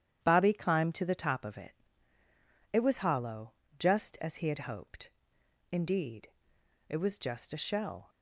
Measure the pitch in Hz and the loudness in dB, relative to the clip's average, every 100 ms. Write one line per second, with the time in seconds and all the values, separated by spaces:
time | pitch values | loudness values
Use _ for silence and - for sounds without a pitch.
0 | _ _ - 175 196 208 - 160 165 - | _ _ 4 6 6 2 2 2 2 0
1 | 175 180 160 131 104 101 92 _ _ _ | -2 -2 -2 -4 -6 -10 -16 _ _ _
2 | _ _ _ _ _ _ _ 220 247 254 | _ _ _ _ _ _ _ 2 4 2
3 | 190 135 120 110 113 _ _ 143 175 208 | 0 0 -2 -8 -12 _ _ 0 4 4
4 | - - 160 - 160 147 123 104 - - | 2 -2 -6 -2 -2 -2 -6 -8 -10 -16
5 | - _ _ _ _ _ _ 175 165 190 | -18 _ _ _ _ _ _ -4 0 -2
6 | 135 110 - _ _ _ _ _ _ 156 | -2 -10 -16 _ _ _ _ _ _ -2
7 | 196 - 131 117 - 156 - 208 208 92 | -2 -2 -6 -6 -6 -6 -2 -2 -4 -10
8 | - _ | -16 _